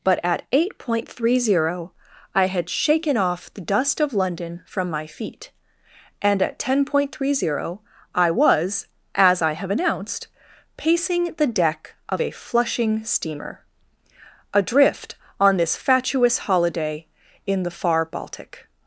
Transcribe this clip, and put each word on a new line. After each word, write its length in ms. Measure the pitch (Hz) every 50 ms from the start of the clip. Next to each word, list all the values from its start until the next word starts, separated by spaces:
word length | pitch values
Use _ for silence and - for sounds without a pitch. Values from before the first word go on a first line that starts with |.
| _
But 160 | 190 - - -
at 200 | 180 175 - - _
eight 260 | - 294 339 - -
point 300 | _ - - 220 - -
three 320 | - - - 233 233 247 254
zero 520 | 240 226 196 165 156 160 180 180 165 - _ _ _ _ - - - _ _
I 120 | 196 185
had 240 | 190 185 185 170 -
shaken 460 | - - - - 311 320 320 311 262
off 360 | 220 190 180 180 175 - - _
the 60 | -
dust 400 | 165 - 196 226 277 - - -
of 140 | 302 285 277
London 480 | 202 185 185 175 160 175 165 175 170 _
from 240 | _ - 202 180 180
my 160 | 165 151 156
feet, 440 | 156 - - 220 - - _ - - _ _ _ _ _ _ _ _ - - - - _ _
and 200 | - 202 202 196
at 160 | 190 - - _
ten 280 | - 247 262 285 277
point 260 | - - 285 285 277
three 220 | - - 269 277 285
zero 480 | 269 190 160 147 143 156 165 180 208 _ _ _ - - _ _
I 160 | 180 175 170
was, 560 | 170 208 294 285 175 151 170 190 196 - - _ _ _ _ _ _
as 280 | 202 196 180 185 180
I 100 | 170 156
have 180 | 156 165 196 170
announced, 580 | 196 269 359 330 190 156 202 - - - - _ _ _ _ _ - - _ _ _
pacing 580 | - - 320 339 339 - - 349 349 349 349 320
the 120 | - 302
deck 480 | 247 220 196 170 156 160 _ - - - _ _ -
of 140 | 185 170
a 120 | 156 147
Flushing 720 | 160 - - - - 233 233 226 - - 233 220 220 220 220
steamer, 600 | - - - - - 151 - - - - - _ _ _ _ _ _ _ _ _ _ _ - - - - _ _ _ -
adrift 640 | 202 185 - 226 277 285 180 - - - - - _ _ - _ _
on 180 | 196 196 196
this 180 | 180 170 - -
fatuous 640 | - - - 262 262 247 - - 262 240 240 - -
holiday 680 | - - 190 180 170 170 165 170 156 156 151 156 - _ _ _ _ _ _ _ _
in 160 | - 196 190 180
the 80 | 175
far 340 | - - - 175 160 160 165
Baltic. 600 | 160 - 160 - - - - - _ - - - _ _ _ _